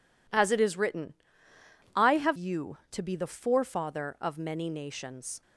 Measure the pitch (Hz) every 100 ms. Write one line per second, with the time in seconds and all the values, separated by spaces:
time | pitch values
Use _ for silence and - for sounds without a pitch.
0 | _ _ _ 220 196 220 214 175 208 170
1 | 147 - _ _ _ - - _ _ -
2 | 233 302 285 175 180 170 139 - _ -
3 | 180 180 170 - 240 254 254 180 156 151
4 | 143 - 170 151 160 156 165 151 143 -
5 | 131 127 - - _